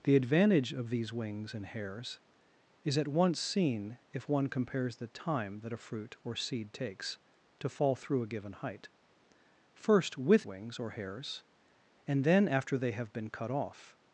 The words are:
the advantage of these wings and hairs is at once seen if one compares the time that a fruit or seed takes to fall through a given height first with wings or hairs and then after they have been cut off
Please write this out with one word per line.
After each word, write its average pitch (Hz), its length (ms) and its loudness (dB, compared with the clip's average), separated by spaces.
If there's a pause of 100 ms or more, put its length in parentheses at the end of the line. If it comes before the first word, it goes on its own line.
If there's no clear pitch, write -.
the 139 120 6
advantage 143 580 4
of 120 160 -6
these 113 240 -2
wings 107 400 -6
and 104 120 -6
hairs 104 540 -10 (640)
is 143 140 0
at 151 100 0
once 165 320 4
seen 120 600 0 (120)
if 135 160 -8
one 139 200 2
compares 127 480 -4
the 120 120 -10
time 104 520 -4
that 110 140 -8
a 117 40 -8
fruit 110 460 -10
or 117 120 -6
seed 107 380 -6
takes - 460 -8 (400)
to 135 100 -4
fall 139 260 2
through 127 280 -2
a 110 40 -6
given 104 260 -8
height 107 360 -10 (840)
first - 440 4
with 151 300 4
wings 107 340 -10
or 113 140 -6
hairs 104 520 -8 (600)
and 139 200 2
then 190 200 8
after 135 320 0
they 120 140 0
have 117 220 -6
been 110 160 -6
cut 117 220 -6
off 127 460 -6 (160)